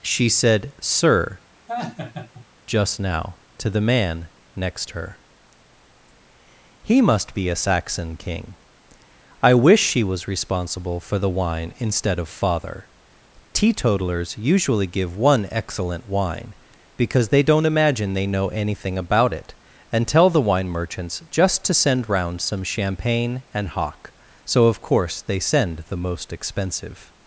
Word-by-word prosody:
She 120 -2 +2
said 115 +3 +3
'sir' - - +3 1.3
just 105 -1 0
now 90 -1 -4 0.2
to 110 - -2
the 105 +1 -1
man 95 -9 0 0.3
next 95 -1 -5
her. - - -11 1.6
He 250 +5 +4
must 110 - +2
be 95 -3 -2
a 85 - -2
Saxon 85 -3 -2
king. 85 -3 -10 0.9
I 125 - +8
wish 160 - +8
she 125 - +3
was 95 -3 -3
responsible 90 -2 -4
for 95 +4 -4
the 100 0 0
wine 85 -2 -4
instead 110 -5 -1
of 85 -2 -5
father: 85 0 -4 0.7
teetotalers 95 - 0
usually 115 - +2
give 90 0 -4
one 115 -1 +3
excellent 95 -5 -5
wine, 95 -4 -4 0.4
because 120 -1 +1
they 140 +4 +5
don't 155 +1 +4
imagine 145 -11 +2
they 95 0 -1
know 95 0 -1
anything 100 -2 -4
about 105 +7 +2
it, - - -11 0.4
and 115 +1 0
tell 170 +4 +6
the 155 -3 +4
wine 95 -5 +1
merchants 85 - -6
just 185 +3 +3
to 185 - +3
send 130 -7 +3
round 90 -3 -1
some 95 +2 -2
champagne 115 +7 -2
and 105 -3 -4
hock. - - -7 0.3
So 120 -2 +4
of 115 -3 +2
course - - 0
they 95 - -3
send 90 - 0
the 95 - -5
most 90 0 -6
expensive." 95 -3 -6
100 Hz, 140 wpm, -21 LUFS, 90-120 Hz, 1.6 s, I